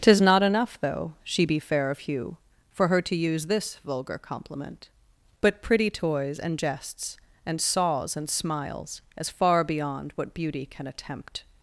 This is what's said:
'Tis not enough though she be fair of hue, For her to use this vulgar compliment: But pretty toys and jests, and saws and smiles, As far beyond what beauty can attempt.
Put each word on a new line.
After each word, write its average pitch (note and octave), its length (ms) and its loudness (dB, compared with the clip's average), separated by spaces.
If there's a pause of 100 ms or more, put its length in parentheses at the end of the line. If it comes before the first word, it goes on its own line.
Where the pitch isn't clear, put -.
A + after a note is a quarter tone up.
'Tis G#3 180 8
not F#3+ 220 8
enough G3+ 400 0
though D#3 320 -4 (100)
she - 220 2
be D#3 160 2
fair C#3+ 320 0
of C#3 80 -6
hue, D3 380 -6 (360)
For F#3+ 140 2
her F3+ 140 4
to F3+ 160 -2
use D#3+ 300 0
this G#3 380 -2
vulgar C#3 320 -6
compliment: - 720 -12 (540)
But G3+ 200 2
pretty A3 300 2
toys D3 480 -2
and E3 180 -4
jests, - 600 -6 (280)
and D#3+ 160 -4
saws E3+ 540 0
and D3+ 140 -6
smiles, - 720 -6 (160)
As D#3+ 120 -8
far F3 360 4
beyond D3 500 -4
what - 180 -6
beauty D3 320 -6
can - 220 -12
attempt. - 560 -12 (200)